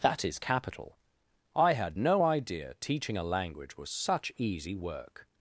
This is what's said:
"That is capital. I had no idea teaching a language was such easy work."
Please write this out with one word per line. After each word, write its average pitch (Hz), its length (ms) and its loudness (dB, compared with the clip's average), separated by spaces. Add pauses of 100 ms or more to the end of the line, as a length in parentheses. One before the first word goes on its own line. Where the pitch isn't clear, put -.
"That - 240 2
is 82 140 -2
capital. - 580 -2 (580)
I 170 180 6
had 92 260 -2
no 175 260 4
idea 107 580 0
teaching 139 380 -2
a 87 60 0
language 85 560 -4
was 71 100 -10
such - 480 -2
easy 95 380 -2
work." 82 520 -8 (140)